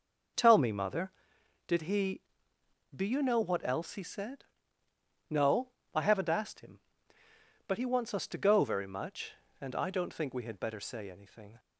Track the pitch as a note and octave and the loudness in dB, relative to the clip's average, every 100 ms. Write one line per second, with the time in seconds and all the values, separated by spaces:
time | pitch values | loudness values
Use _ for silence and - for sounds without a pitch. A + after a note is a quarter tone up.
0 | _ _ _ - A#3 G#3+ B2 G2+ F#2+ D3 | _ _ _ 4 8 8 6 0 -2 -4
1 | F#3+ _ _ _ _ _ - E3+ D#3 G3+ | -6 _ _ _ _ _ -2 -2 0 -2
2 | F#3+ F#3+ _ _ _ _ _ _ _ C3 | -2 -4 _ _ _ _ _ _ _ -4
3 | G3 C4+ C4 A#3+ F3 F3+ - C3+ E3 - | -2 0 2 2 2 0 0 -2 -2 -10
4 | F3+ - G#3+ C#4 - _ _ _ _ _ | -10 -8 -8 -10 -18 _ _ _ _ _
5 | _ _ _ D3 C#3+ G3 C4 _ _ D#3 | _ _ _ 2 4 4 0 _ _ 0
6 | D#3 G3 F#3 F3 G#3+ - - G2 _ _ | 2 2 2 -2 -4 -14 -18 -20 _ _
7 | _ _ - - _ _ - F#3+ B3 B3 | _ _ -20 -20 _ _ -6 -4 0 -2
8 | A3+ G3 - D3+ G3 G#3+ B2 G2+ G2 G2 | -2 -6 -4 0 4 6 4 0 -2 -6
9 | D#3 - - - _ _ C3+ - E3+ F3+ | -8 -8 -14 -14 _ _ -6 -4 -2 -2
10 | F3 - D3 B2+ A2+ G#2 A2+ G#2+ - A#2 | -4 -4 -4 -4 -6 -6 -6 -6 -8 -8
11 | G2+ F#2 G2+ - G#2 A#2 _ | -10 -12 -18 -18 -18 -20 _